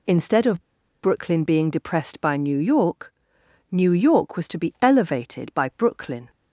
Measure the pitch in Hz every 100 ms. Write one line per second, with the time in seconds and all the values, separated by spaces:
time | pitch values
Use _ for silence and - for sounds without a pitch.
0 | - 175 - 220 233 180 _ _ _ _
1 | 190 - - 165 156 160 156 151 - 165
2 | - - 156 143 143 143 175 302 175 -
3 | - _ _ _ _ _ _ 180 180 175
4 | 269 302 - - 165 170 165 _ 254 269
5 | 175 135 120 - 123 - 131 - 226 -
6 | - 120 127 _ _